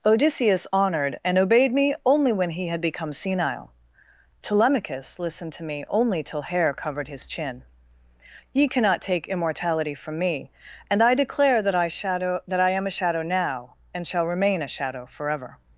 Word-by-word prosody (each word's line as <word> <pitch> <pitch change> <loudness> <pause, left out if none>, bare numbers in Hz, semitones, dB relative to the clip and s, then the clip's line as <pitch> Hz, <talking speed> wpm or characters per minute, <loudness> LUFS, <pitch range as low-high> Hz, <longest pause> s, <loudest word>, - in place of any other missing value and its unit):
Odysseus 220 - +4
honored 185 -8 +1
and 180 0 +2
obeyed 230 +7 +5
me 280 +1 +3
only 270 0 +5
when 185 -5 0
he 175 +1 -5
had 170 -1 -3
become 160 -1 -3
senile. 180 - -2 0.7
Telemachus 210 - +1
listened 170 -1 -3
to 165 - -8
me 145 -2 -6
only 210 -7 +1
till 150 0 -4
hair 170 -2 +1
covered 145 0 -6
his 140 -3 0
chin. 65 0 -6 0.9
Ye 280 +1 +4
cannot 215 -9 +2
take 180 -5 -2
immortality 165 -4 -2
from 155 +2 -9
me, 170 -5 -3 0.4
and 205 +3 +3
I 240 +2 +6
declare 275 -2 +3
that 200 -2 +1
I 175 -1 +2
shadow, 180 0 -2
that 185 0 0
I 185 0 +4
am 190 +1 -1
a 195 - -1
shadow 170 -3 0
now, 160 -8 -3 0.2
and 175 -1 -6
shall 170 -2 0
remain 185 0 +1
a 140 - -6
shadow 130 -2 -5
forever." 145 - -6
180 Hz, 170 wpm, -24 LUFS, 155-200 Hz, 0.9 s, I